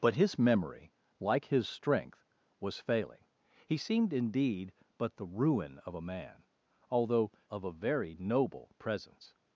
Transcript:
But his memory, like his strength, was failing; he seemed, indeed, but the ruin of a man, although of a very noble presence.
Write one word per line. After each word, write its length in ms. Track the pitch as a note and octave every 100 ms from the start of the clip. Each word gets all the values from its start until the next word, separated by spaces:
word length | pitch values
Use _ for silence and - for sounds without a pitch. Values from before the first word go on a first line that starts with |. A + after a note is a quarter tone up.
But 140 | A#2+
his 240 | A2 G3 -
memory, 520 | A#2+ A2 D#2 A#1+ D#2+ _ _ _
like 260 | G2 C3
his 240 | - C#3 G#2+
strength, 560 | - - B2+ C2 - _ _ _ _
was 200 | G2 -
failing; 460 | - A2+ D2 - _ _ _ _ _
he 100 | D#3
seemed, 340 | - A3+ A3
indeed, 640 | C#3 A#2 A#2+ C#3 F#2+ F#2+ _ _ _
but 200 | A2+ -
the 100 | F#2+
ruin 500 | G2 D3 B2+ D2 C2+
of 80 | -
a 80 | F2
man, 400 | F2 F#2 - - _ _ _ _ _
although 420 | B2 A#2 A#2 A2 _ _
of 140 | G#2+
a 80 | F#2
very 440 | E2 A2 D3 F2 E2
noble 500 | F#2+ B2 A#2+ C2 - _
presence. 560 | A2+ G#2 - _ - _ _